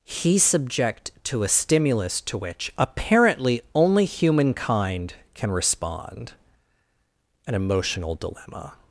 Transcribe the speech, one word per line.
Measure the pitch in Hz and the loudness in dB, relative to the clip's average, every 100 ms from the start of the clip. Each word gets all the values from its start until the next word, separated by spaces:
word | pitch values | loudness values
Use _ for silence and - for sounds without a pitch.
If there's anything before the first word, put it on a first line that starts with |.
He | - - 170 190 | -12 -2 0 4
subject | - 165 131 - 120 - - _ | 4 2 -2 -2 -2 -2 -14 _
to | - 123 | -6 -2
a | 98 | 2
stimulus | - - 156 147 113 90 - | 0 4 2 4 0 -2 -4
to | - 107 | -6 -6
which | 92 - - - | -8 -8 -10 -2
apparently | 127 - - 226 233 147 127 120 _ | -2 -2 2 4 4 2 0 -2 _
only | 156 175 196 | 2 4 4
humankind | 196 - 160 151 139 123 - 110 95 90 87 - _ | 2 2 2 4 2 0 0 0 0 -4 -8 -12 _
can | - 107 | -6 -2
respond: | 92 - - 82 82 85 110 120 - _ _ _ _ _ _ _ _ _ _ | 0 0 -2 -4 -8 -12 -14 -16 -18 _ _ _ _ _ _ _ _ _ _
an | - | -6
emotional | 107 95 95 90 95 82 | -2 0 0 -2 -6 -6
dilemma. | 80 85 - - - - - _ | -6 -8 -10 -16 -14 -16 -18 _